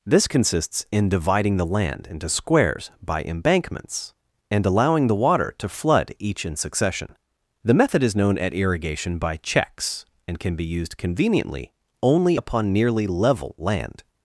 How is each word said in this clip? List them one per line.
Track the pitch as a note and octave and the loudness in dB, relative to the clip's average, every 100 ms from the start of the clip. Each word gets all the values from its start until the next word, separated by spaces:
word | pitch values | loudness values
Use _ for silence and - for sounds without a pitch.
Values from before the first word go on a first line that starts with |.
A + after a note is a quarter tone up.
This | - E3 - | 4 2 4
consists | C#3+ G#2+ E2+ - - - | 2 2 0 -2 -8 -2
in | G#2+ G2+ | 0 2
dividing | F#2 D#2+ G2+ G#2 F#2+ | 2 2 2 2 0
the | |
land | E2+ G2+ F2 A1+ - | 0 0 -2 -4 -10
into | D#2+ E2 | -10 -6
squares | - - D#3+ F#2+ - - _ | -6 0 2 2 -2 -12 _
by | E2+ D#2+ | -6 -6
embankments | - E2 D3 F#3 - - - - - _ _ _ _ | -4 -2 2 0 0 -12 -10 -12 -12 _ _ _ _
and | G#2 G2 | 0 2
allowing | F#2+ C#3 D#3+ B2+ | 2 4 2 2
the | G2+ | 2
water | C3 F3 - - | 2 2 -2 -6
to | G#2 | -10
flood | - D#3 C3+ C2 - | -4 2 2 2 -6
each | G#2 G2 F2 | -6 -6 -6
in | D2+ | -6
succession. | - - G2+ - - - _ _ _ _ | -6 -2 -2 -2 -12 -16 _ _ _ _
The | G#2 | 2
method | C#3+ C4+ E3 | 4 4 4
is | B2 G2+ | 2 2
known | G2+ G2 | 2 2
at | F#2 | 0
irrigation | F#2 F#2+ F2 D#2+ D2+ F#2 E2+ | 0 0 0 -4 -6 -6 -4
by | E2 D#2 | -4 -4
checks, | - C#3 - - - - - _ - | -2 -2 -2 -8 -8 -8 -14 _ -10
and | E2+ | -6
can | F#2 E2 | -4 -4
be | |
used | E2 E2+ E2 - | -4 -4 -6 -4
conveniently | F2+ F2+ G#3 F3+ - C#2 B1 _ _ _ | -4 0 2 2 -2 -8 -12 _ _ _
only | B2 D#3+ F3+ | 2 4 4
upon | D#3 - A#2 G#2 | 0 0 -2 2
nearly | G2 A#2+ A2 G#2 | 2 2 2 0
level | F2 A#2 A#2 C#2 - | 2 2 2 -4 -6
land. | F2 G2 A1+ - _ _ | -2 -2 -4 -12 _ _